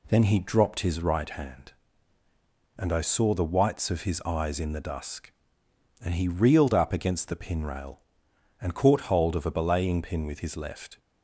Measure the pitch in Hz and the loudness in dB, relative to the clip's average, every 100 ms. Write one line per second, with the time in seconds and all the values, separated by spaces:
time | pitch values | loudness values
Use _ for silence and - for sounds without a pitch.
0 | - 113 104 101 90 113 101 - 92 82 | 4 4 6 2 2 2 2 2 -2 0
1 | 85 78 76 - 69 64 - _ _ _ | 0 0 -4 -10 -12 -14 -20 _ _ _
2 | _ _ _ _ _ _ _ - 87 82 | _ _ _ _ _ _ _ -8 -2 -2
3 | 80 - 110 92 80 90 104 - - 85 | -2 0 2 2 0 2 0 -2 -6 -4
4 | 98 82 - 82 78 73 78 76 76 69 | -4 -4 -4 -4 -4 -4 -6 -6 -8 -10
5 | - - - _ _ _ _ _ _ _ | -10 -16 -18 _ _ _ _ _ _ _
6 | 90 87 90 90 117 156 139 104 82 90 | -4 -2 -2 4 6 6 6 4 2 0
7 | 92 90 - - - 82 76 69 69 - | -2 -2 -6 -10 -6 -4 -4 -8 -12 -16
8 | _ _ _ _ _ _ 90 - 135 143 | _ _ _ _ _ _ -8 4 4 4
9 | - 90 82 82 82 82 82 90 92 87 | 2 2 2 0 -2 -2 0 0 0 -2
10 | 82 82 76 73 80 82 73 73 - - | -2 -6 -6 -6 -8 -8 -12 -12 -18 -20
11 | _ _ | _ _